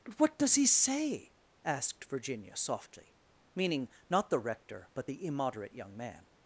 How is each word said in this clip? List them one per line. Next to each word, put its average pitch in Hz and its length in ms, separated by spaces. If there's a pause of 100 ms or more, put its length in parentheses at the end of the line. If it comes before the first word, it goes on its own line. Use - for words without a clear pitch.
"But - 160
what 302 200
does 285 160
he 285 100
say?" 269 680 (300)
asked - 420
Virginia 120 500
softly, - 580 (400)
meaning 165 340 (220)
not 190 220
the 143 100
rector, 107 540
but 135 160
the 147 180
immoderate 131 480
young 98 240
man. 101 300 (200)